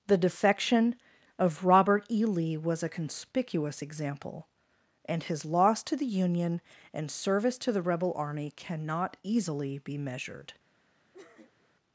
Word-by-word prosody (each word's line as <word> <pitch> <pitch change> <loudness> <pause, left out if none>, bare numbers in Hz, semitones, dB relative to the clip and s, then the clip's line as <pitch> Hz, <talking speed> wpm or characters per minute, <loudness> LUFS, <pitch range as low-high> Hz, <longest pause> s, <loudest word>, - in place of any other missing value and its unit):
The 200 -1 +6
defection 200 +6 +4 0.4
of 180 -1 +1
Robert 195 +3 +7
E. 225 -1 +2
Lee 165 -7 -1
was 165 +1 -2
a 165 - -1
conspicuous 165 - -4
example, 145 -1 -8 0.6
and 165 0 -3
his 160 -3 -5
loss 185 +7 +4
to 310 - -2
the 290 - -2
Union 175 -5 0 0.3
and 150 -1 -6
service 205 +6 +1
to 250 - 0
the 200 -4 0
rebel 175 0 0
army 150 -1 -5
cannot 165 +1 -5
easily 155 -10 -2
be 140 +1 -9
measured. 135 -2 -8
175 Hz, 130 wpm, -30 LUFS, 155-200 Hz, 0.6 s, Robert